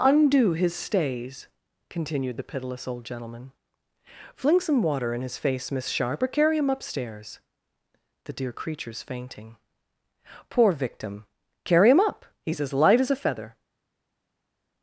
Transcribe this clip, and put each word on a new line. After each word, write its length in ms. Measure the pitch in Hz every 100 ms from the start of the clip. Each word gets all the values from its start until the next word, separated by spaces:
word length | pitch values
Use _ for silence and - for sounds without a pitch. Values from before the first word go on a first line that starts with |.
"Undo 500 | 262 302 294 277 220
his 200 | 160 175
stays!" 720 | - - 196 143 123 123 135 - _ _ _ _
continued 520 | 175 156 147 131 120
the 120 | -
pitiless 380 | 135 127 127 -
old 160 | 123
gentleman. 480 | 117 120 117 117 127 _ _ _ _ _ _ - -
"Fling 280 | _ 269 359
some 200 | 339 277
water 320 | 175 139 120
in 100 | 120
his 140 | 127 -
face, 360 | 139 131 -
Miss 160 | 131 -
Sharp, 340 | - 123 143
or 60 | 254
carry 280 | - 311 311
him 140 | 277
upstairs: 680 | 269 - - 120 107 104 - _ _ _ _ _ _ _ _
the 100 | -
dear 200 | - 127
creature's 500 | - - 156 - 110
fainting. 540 | - 127 123 - 110 113 _ _ _ _ _ _ - - _
Poor 200 | - 220
victim! 560 | 147 131 - 104 101 - _ _ _
carry 260 | - 170 208
him 80 | 294
up; 260 | 427 - - _
he's 160 | - -
as 120 | 139
light 280 | 135 160 240
as 100 | 262
a 60 | 269
feather!" 400 | 156 113 110 _ _ _ _ _ _ _ _ _ _ _ _ _